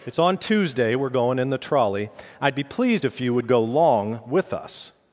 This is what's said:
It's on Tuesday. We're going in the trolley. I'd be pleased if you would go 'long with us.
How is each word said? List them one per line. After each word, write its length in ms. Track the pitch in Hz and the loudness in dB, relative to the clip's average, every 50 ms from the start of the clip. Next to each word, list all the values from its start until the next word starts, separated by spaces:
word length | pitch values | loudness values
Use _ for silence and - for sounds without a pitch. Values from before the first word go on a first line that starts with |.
| - | -14
It's 140 | 123 - | -4 0
on 200 | - 165 180 190 185 | 2 2 2 2 0
Tuesday. 560 | - - 214 214 196 156 120 127 120 110 120 | -2 0 2 2 2 0 0 0 2 2 2
We're 140 | 131 139 131 | 0 -2 -2
going 280 | 127 127 120 123 127 | 0 0 0 2 0
in 140 | 131 127 135 | 0 0 -2
the 80 | 135 127 | -2 -4
trolley. 500 | - - 156 139 117 101 98 101 104 110 - - - - - - | -4 0 2 2 2 2 0 -2 -6 -6 -10 -18 -20 -20 -10 -2
I'd 140 | 143 139 131 | -2 -2 0
be 80 | 139 143 | -2 -8
pleased 420 | - - - 254 247 233 180 139 | -6 -2 -2 0 2 2 0 0
if 160 | 123 - - | -2 -2 -2
you 140 | 143 123 120 | -2 0 0
would 140 | 123 120 | 0 2
go 140 | 113 127 120 | 2 2 2
'long 600 | 113 113 123 151 170 156 127 107 101 107 117 117 - | 2 2 2 2 4 4 4 2 0 -2 -6 -8 -8
with 260 | 120 135 185 185 - - | -2 -2 -2 -2 -2 -8
us. 400 | 82 - - - - - - _ _ _ _ | -10 -8 -12 -16 -16 -16 -18 _ _ _ _